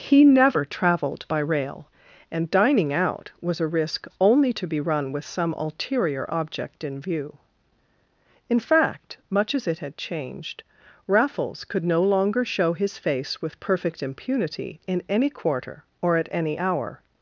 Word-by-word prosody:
He 285 +1 +8
never 265 - +7
travelled 170 -1 0
by 155 0 0
rail, 145 -1 -2 0.5
and 165 0 -2
dining 200 - +4
out 180 +5 -1
was 175 -1 -3
a 160 - +2
risk 160 -1 -2
only 245 +8 +6
to 195 - -5
be 160 -3 -2
run 145 -2 -1
with 145 +1 -5
some 170 -1 -2
ulterior 155 - -2
object 160 0 -5
in 140 -2 -6
view. 150 -1 -5 1.1
In 240 0 +4
fact, 320 +8 +2
much 205 +5 +1
as 270 -8 -2
it 165 -1 0
had 145 -4 -10
changed, 155 -7 -7 0.4
Raffles 280 - +1
could 190 -5 -3
no 170 -1 +3
longer 200 +5 +3
show 185 -7 +1
his 200 +3 -3
face 145 -4 -3
with 160 -2 -7
perfect 180 -4 -2
impunity 155 - -4
in 180 -1 -1
any 225 +8 +3
quarter 145 - -4 0.2
or 175 -1 +2
at 165 - -1
any 155 -2 -2
hour. 185 0 -3
170 Hz, 155 wpm, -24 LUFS, 155-205 Hz, 1.1 s, He